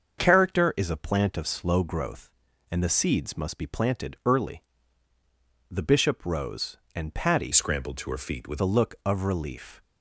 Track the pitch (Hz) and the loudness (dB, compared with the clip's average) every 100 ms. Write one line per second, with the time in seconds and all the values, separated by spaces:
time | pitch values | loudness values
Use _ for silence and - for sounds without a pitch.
0 | _ - - 185 185 - 175 - 87 80 | _ 0 6 6 6 2 2 0 -2 -2
1 | - 101 101 - 78 - 87 87 82 85 | 0 2 2 0 -6 -4 2 2 2 -4
2 | 60 - - _ _ _ _ 87 87 - | -4 -8 -20 _ _ _ _ -2 0 0
3 | 185 107 - - 78 - 78 - 117 127 | 2 0 -2 -6 -8 -6 -8 -2 -2 -2
4 | 69 - - 131 101 - _ _ _ _ | -8 -2 2 2 0 -10 _ _ _ _
5 | _ _ _ _ _ _ _ 87 78 135 | _ _ _ _ _ _ _ -6 2 4
6 | - 123 87 80 64 53 - - _ 87 | 4 -2 -4 -4 -4 -8 -12 -12 _ -8
7 | 78 - 170 165 65 - - 73 67 67 | -6 -2 0 0 2 0 2 -4 -4 -8
8 | - 65 - 62 62 73 95 110 113 - | -6 -6 -6 -8 -6 -2 2 2 2 -2
9 | 98 98 95 90 73 64 - - _ _ | -4 0 0 -2 -4 -10 -16 -20 _ _